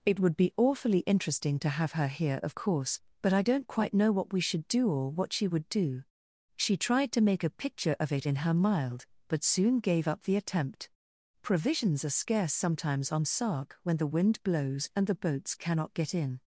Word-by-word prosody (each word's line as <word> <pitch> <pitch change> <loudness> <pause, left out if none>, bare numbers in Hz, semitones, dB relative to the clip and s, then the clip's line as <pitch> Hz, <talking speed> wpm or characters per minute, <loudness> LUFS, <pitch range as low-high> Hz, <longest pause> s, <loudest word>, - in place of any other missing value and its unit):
"It 200 -2 +2
would 180 -4 +3
be 180 +1 +3
awfully 245 -5 +3
interesting 155 -7 0
to 155 - -1
have 155 +2 -1
her 155 -3 0
here, 135 -1 -2
of 150 - -6
course 155 -11 -1 0.2
but 195 -2 +2
I 195 +1 +4
don't 260 +4 +1
quite 215 -2 -1
know 210 +2 +5
what 195 0 -2
we 190 - 0
should 165 -2 -1
do 245 -1 +3
or 135 -4 -1
what 185 +5 -3
she 205 - +1
would 165 -2 -3
do!" 140 - -2 0.5
She 200 -4 +2
tried 250 +4 +2
to 215 -3 +4
make 190 -2 0
a 165 - +2
picture 165 - -3
of 155 -1 -2
it 140 +1 -1
in 140 +1 -1
her 165 - +2
mild, 165 -9 +1 0.2
but 155 -2 -1
soon 225 +9 +4
gave 175 -6 +1
up 155 - -2
the 195 0 +1
attempt. 180 -9 -4 0.5
Provisions 190 - +1
are 145 -2 +1
scarce 210 -9 0
sometimes 150 -5 -1
on 155 0 +1
Sark 150 - -2
when 170 -2 +1
the 155 -2 -2
wind 200 +8 +2
blows 145 -6 -1
and 200 -1 +1
the 205 - +1
boats 155 -6 -3
cannot 165 -2 -3
get 165 +1 -3
in. 135 -7 -3
170 Hz, 210 wpm, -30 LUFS, 150-200 Hz, 0.5 s, know